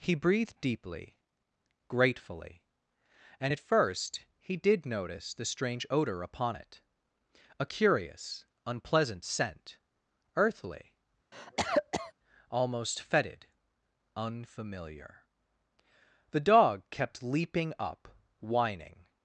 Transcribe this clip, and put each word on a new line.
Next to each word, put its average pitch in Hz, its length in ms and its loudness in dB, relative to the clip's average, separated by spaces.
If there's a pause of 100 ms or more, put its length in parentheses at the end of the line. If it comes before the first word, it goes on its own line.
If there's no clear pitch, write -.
He 180 120 2
breathed 190 460 0
deeply, 90 540 -4 (720)
gratefully. 92 760 0 (760)
And 139 140 0
at 147 80 -2
first - 640 0 (140)
he - 160 -6
did 196 300 2
notice 90 500 -6
the 117 100 -6
strange 123 460 -4
odor 123 320 0
upon 117 320 -4
it: - 280 -16 (800)
a - 60 0
curious, - 800 0 (220)
unpleasant 120 580 0
scent, - 540 -6 (580)
earthly, 180 560 -2 (1600)
almost 120 520 -2
fetid, - 440 0 (680)
unfamiliar. 104 1080 -10 (1040)
The 156 100 0
dog 156 500 8
kept - 320 -4
leaping 160 560 -2
up, - 380 -8 (240)
whining. 110 680 -2 (200)